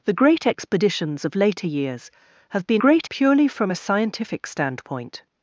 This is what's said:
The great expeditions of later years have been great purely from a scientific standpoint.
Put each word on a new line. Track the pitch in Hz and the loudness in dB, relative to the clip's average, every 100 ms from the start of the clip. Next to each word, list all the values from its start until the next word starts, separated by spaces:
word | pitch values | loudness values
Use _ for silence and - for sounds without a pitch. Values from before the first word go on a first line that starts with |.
The | - | -2
great | 185 277 320 254 | 4 4 4 0
expeditions | - - 185 202 - 156 143 | -2 -4 0 0 0 -6 -4
of | 160 | -4
later | 190 202 202 175 | 0 0 0 -4
years | 147 139 123 - _ _ _ _ | -4 -4 -6 -14 _ _ _ _
have | 196 | -6
been | 180 220 | 0 2
great | 254 320 - | 4 4 0
purely | - 269 277 294 | 0 2 4 2
from | - 202 | 0 -2
a | 175 | -2
scientific | - 202 220 - 226 - - | -2 0 0 -4 -8 -8 -8
standpoint. | - 139 127 - 131 120 - _ _ | -4 -4 -4 -8 -10 -10 -16 _ _